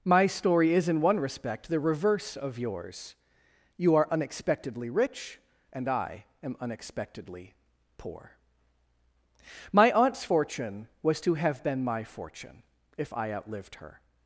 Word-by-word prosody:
My 185 0 +7
story 175 -4 +3
is, 175 -1 +3
in 165 -2 +2
one 175 +7 +4
respect, 135 -4 -6
the 165 -1 +1
reverse 160 +7 0
of 135 -3 -8
yours. 115 -8 -8 0.6
You 175 -2 +4
are 155 0 +5
unexpectedly 135 -5 -3
rich; 250 - -2 0.3
and - - -7
I - - -3 0.2
am 135 -6 -8
unexpectedly 95 -6 -10 0.5
poor. - - -13 1.4
My 210 +4 +9
aunt's 255 +3 +3
fortune 120 - -2 0.2
was 155 -1 +1
to 175 - +2
have 155 -3 -1
been 135 -4 -2
my 115 -3 -2
fortune, 110 - -14 0.4
if - - -5
I 110 -1 -5
outlived 105 -2 -10
her. - - -19
155 Hz, 135 wpm, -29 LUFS, 120-175 Hz, 1.4 s, My